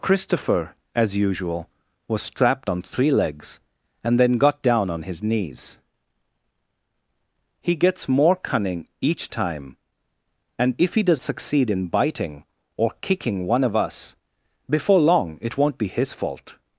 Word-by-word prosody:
Christopher, 190 0 0 0.2
as 110 -4 +2
usual, 90 -4 -1 0.4
was 110 -1 -2
strapped 125 0 +1
on 90 -1 -1
three 130 +9 0
legs 75 - -1 0.5
and 120 +1 +3
then 125 -1 +5
got 145 +2 +3
down 115 -7 +3
on 85 -1 -5
his 90 +3 -6
knees. 105 - -2 1.8
He 175 - +1
gets 180 +1 +1
more 145 +8 +5
cunning 95 - -3
each - - 0
time, 70 -6 -5 0.8
and 125 0 +1
if 175 +1 +2
he 220 - +4
does 170 -8 +3
succeed 140 -5 +1
in 95 -3 -1
biting 80 - -1 0.3
or 115 0 +1
kicking 115 - -2
one 125 +3 +3
of 115 -3 -1
us 110 - -1 0.5
before 155 +6 +4
long 150 - +3
it 115 +2 -5
won't 145 -1 +2
be 105 -4 -2
his - - -1
fault. - - -7
115 Hz, 145 wpm, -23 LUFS, 95-145 Hz, 1.8 s, then